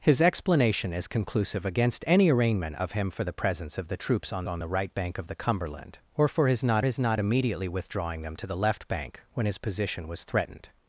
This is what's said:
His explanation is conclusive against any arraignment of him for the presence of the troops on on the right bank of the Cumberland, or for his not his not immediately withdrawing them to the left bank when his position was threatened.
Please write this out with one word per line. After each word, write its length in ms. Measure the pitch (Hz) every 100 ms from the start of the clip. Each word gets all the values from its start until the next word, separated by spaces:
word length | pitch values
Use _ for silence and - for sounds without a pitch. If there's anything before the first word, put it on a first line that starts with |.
His 180 | - 135
explanation 720 | 170 - - 165 120 - 95
is 140 | 85 -
conclusive 560 | 117 98 113 98 101
against 400 | 92 90 120 - -
any 220 | 185 185
arraignment 460 | 123 117 104 80 76
of 160 | 92
him 180 | 110 98
for 120 | -
the 80 | 85
presence 460 | - 98 87 78 -
of 100 | 82
the 100 | 92
troops 360 | - 110 -
on 120 | 98 95
on 120 | 85
the 80 | 82
right 260 | 92 98
bank 240 | - 90 -
of 100 | 85
the 80 | 85
Cumberland, 640 | - 101 82 73 - - _ -
or 100 | 151
for 220 | - 135
his 160 | 123
not 220 | 127 110
his 160 | 131 123
not 220 | 123 107
immediately 480 | 101 123 123 85 92
withdrawing 540 | 92 - 104 85 80
them 120 | 80
to 140 | 80 95
the 80 | 90
left 320 | 104 104 -
bank 340 | 87 71 - _
when 120 | - 107
his 120 | 98
position 500 | 110 92 101 - 80
was 160 | 85
threatened. 460 | - 107 87 - - _